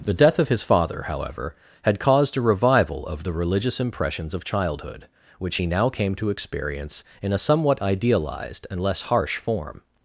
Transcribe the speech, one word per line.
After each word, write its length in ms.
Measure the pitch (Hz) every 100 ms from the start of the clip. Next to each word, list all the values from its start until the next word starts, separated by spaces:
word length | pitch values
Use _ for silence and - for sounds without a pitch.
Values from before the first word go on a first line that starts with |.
The 100 | -
death 240 | 90 147 -
of 100 | 147
his 140 | 117
father, 420 | - 95 82 82
however, 520 | 78 71 69 - 69 - _ _
had 180 | - 101
caused 380 | - 135 143 -
a 40 |
revival 640 | 117 98 123 131 85 73 -
of 180 | 78
the 100 | 90
religious 480 | 80 87 98 120 -
impressions 520 | 123 - 73 - 78
of 120 | 90 -
childhood, 640 | 104 90 73 - - - _ _ _
which 180 | 92 -
he 100 | 87
now 240 | 87 123
came 240 | - 101 95
to 140 | 104
experience 720 | 101 - - 73 71 73 - - -
in 120 | 98
a 40 | 101
somewhat 440 | - 156 151 135
idealized 840 | 98 95 117 104 73 - 60 - -
and 100 | 92
less 220 | 95 92
harsh 360 | - 120 - -
form. 440 | - 107 73 - _ _